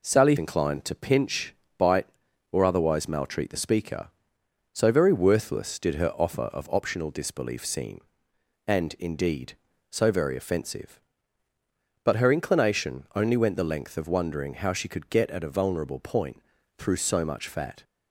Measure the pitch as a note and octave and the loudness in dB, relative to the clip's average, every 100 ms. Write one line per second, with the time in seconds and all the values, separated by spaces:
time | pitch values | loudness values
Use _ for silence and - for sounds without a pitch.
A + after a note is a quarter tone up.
0 | - C3+ C#3+ D3 D#2 E2 D2 C#2+ - - | 4 6 6 4 0 0 0 -2 -6 -10
1 | - C3+ B2+ - - _ _ _ F2 F#2 | 2 2 2 -4 -8 _ _ _ 2 2
2 | - _ _ _ _ F2+ F#2 F2+ D#2+ D#2 | 0 _ _ _ _ 2 4 4 2 0
3 | D2+ D#2 C#2 - - - - A2 - - | -2 -4 -4 -6 -6 -6 0 0 0 -10
4 | - _ _ _ _ _ _ - A2+ B2+ | -12 _ _ _ _ _ _ 2 4 6
5 | F#3 B2+ F#2 G#2+ - G#1 - - F2+ D2 | 4 6 6 6 2 -6 -6 -4 -4 0
6 | E2+ - E2 - A#1 - C#2+ G2 - F2 | -2 0 -2 0 -6 -6 -2 -2 -2 -6
7 | D#2+ D2 C#2+ - B1 B1 - - A1+ G1+ | -6 -6 -8 -6 -8 -6 -6 -6 -8 -12
8 | _ _ _ _ _ _ - G2 D#2+ - | _ _ _ _ _ _ 0 0 0 -6
9 | F2 D#2+ F2+ D2 B1 - _ _ _ - | -8 -2 -2 -2 -8 -18 _ _ _ 0
10 | A2+ F#2+ C#2+ B1+ - F2 - - - - | 2 2 -2 -4 -4 -4 -4 -12 -14 -20
11 | _ _ _ _ _ _ _ _ _ _ | _ _ _ _ _ _ _ _ _ _
12 | - A2+ B2+ D3+ - F3 A2 G#2 - C2 | 0 4 4 4 2 2 4 2 -4 -10
13 | - G2+ A2 A#2+ A2+ F2+ E2 D2+ B1+ - | -8 -2 0 2 2 0 -2 -2 -4 -8
14 | D#2+ F2+ E2+ D2 C#2 C#2 G2 F2+ - F2 | -2 0 0 -4 -6 -4 -4 -4 -6 -10
15 | - A2+ A#2 F2+ D#2+ E2 F#2+ E2+ C#2+ C2 | 0 0 0 -4 -4 -2 0 -2 -4 -8
16 | - A#2 C#2+ - _ _ _ _ - F2+ | -4 -4 -4 -10 _ _ _ _ -2 -2
17 | - F2+ D#2+ C#2 - - C#2+ - _ _ | 0 0 0 -6 -8 -8 -8 -10 _ _
18 | _ | _